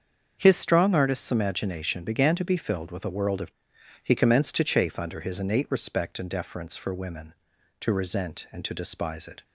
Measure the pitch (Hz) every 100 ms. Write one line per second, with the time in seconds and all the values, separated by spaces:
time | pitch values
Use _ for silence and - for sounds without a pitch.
0 | _ _ _ _ 190 185 - 170 196 175
1 | 135 131 - 117 101 92 104 85 78 90
2 | 90 117 143 175 180 180 - 87 82 87
3 | 101 95 101 98 80 _ _ _ - -
4 | - 127 120 120 151 - 151 123 90 -
5 | 85 82 92 92 95 113 - 127 - 95
6 | 85 - 90 92 - 90 85 - - 92
7 | 92 80 78 - _ _ _ _ - 98
8 | 92 101 90 80 - 92 - 87 87 -
9 | 82 80 - - _